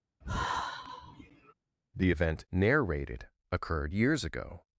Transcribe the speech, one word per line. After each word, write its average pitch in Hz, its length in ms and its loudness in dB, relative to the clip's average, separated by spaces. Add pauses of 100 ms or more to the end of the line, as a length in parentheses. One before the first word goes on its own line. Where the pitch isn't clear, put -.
(2000)
The 92 140 4
event 80 420 2
narrated 90 760 2 (240)
occurred 76 420 -2
years 117 320 2
ago. 76 380 -8 (160)